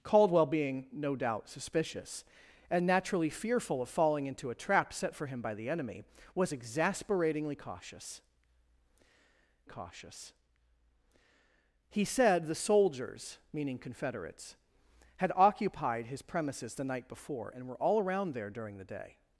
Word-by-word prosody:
Caldwell, 200 -7 +7
being, 140 -4 -1
no 145 -1 -3
doubt, 115 -4 -3
suspicious, 160 +3 -4 0.5
and 175 0 +2
naturally 185 -2 +3
fearful 220 - -1
of 125 - -5
falling 150 -4 +2
into 135 -1 -7
a 115 - -5
trap 200 +9 +2
set 185 - -4
for 155 - -6
him 130 -3 -8
by 110 -2 -4
the 110 +3 -7
enemy, 165 -1 -4 0.3
was 185 -4 +1
exasperatingly 155 - 0
cautious - - -12 1.4
cautious. - - -14 1.6
He 205 - +1
said 190 -6 +5
the 160 - -2
soldiers 195 - +2
(meaning 145 -4 -4
Confederates) 125 -3 -8 0.6
had 185 -1 +1
occupied 185 - +4
his 135 +2 -9
premises 135 - -4
the 140 - -5
night 130 -2 -5
before - - -9
and 125 0 -13
were 125 - -10
all 220 - +4
around 190 -4 -1
there 105 -5 -6
during 105 -2 -10
the 95 - -14
day. - - -12
150 Hz, 135 wpm, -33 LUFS, 125-185 Hz, 1.6 s, Caldwell